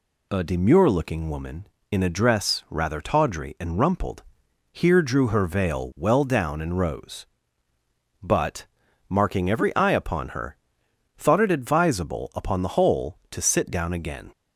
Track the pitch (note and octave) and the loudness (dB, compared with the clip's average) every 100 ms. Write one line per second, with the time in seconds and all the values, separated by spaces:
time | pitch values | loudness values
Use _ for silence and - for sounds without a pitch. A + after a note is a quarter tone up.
0 | _ _ _ G2 E2 F2 F#2+ F#3 F3 F2+ | _ _ _ -4 -2 2 6 6 6 2
1 | - D#2+ D#2+ D2 C2+ D#2 G2+ _ _ G2 | -2 -6 -6 -6 -8 -12 -16 _ _ 0
2 | F#2 E2+ A#2+ G#2+ - - _ D#2 D#2 D2+ | 0 2 2 2 0 -6 _ -4 -2 -4
3 | - D3+ D3+ D#2+ C#2 - E2+ E2+ D3+ F#3 | 0 2 2 -2 -8 -10 -6 0 0 0
4 | B1+ A1 - _ _ _ _ - F3 F3+ | -6 -8 -20 _ _ _ _ 0 4 4
5 | D3 C#3 B2 G#2+ F2+ F#2+ F2+ C#2 C2 C2+ | 4 2 2 2 0 0 0 -2 -6 -4
6 | F2+ B2+ C#3 B2 D#2+ D2 D#2+ F2+ F2 C2+ | 2 2 2 0 -2 -4 -4 0 -2 -4
7 | - - - _ _ _ _ _ _ _ | -12 -20 -20 _ _ _ _ _ _ _
8 | _ _ F#2 G2 D2 - - _ _ _ | _ _ -2 0 0 -6 -20 _ _ _
9 | _ G2 G2+ G2 F2+ A3+ A#3+ - G3 E3 | _ 0 0 0 -2 0 0 0 0 0
10 | - D#2+ B1+ - A#1 - _ _ _ _ | -2 -6 -6 -10 -10 -12 _ _ _ _
11 | _ _ - E3 G#3+ D#3 A#2+ D#3 F3 G2+ | _ _ 2 2 2 0 0 2 2 0
12 | D2+ A#1 B1+ - - F#2 F#2 - F3+ D2 | -4 -8 -8 -8 -2 -2 0 2 2 2
13 | C2+ - _ - - - - F2+ E2+ F2 | -4 -10 _ -4 -2 -2 -2 -4 -4 -4
14 | D#2+ C2+ - _ _ | -6 -10 -16 _ _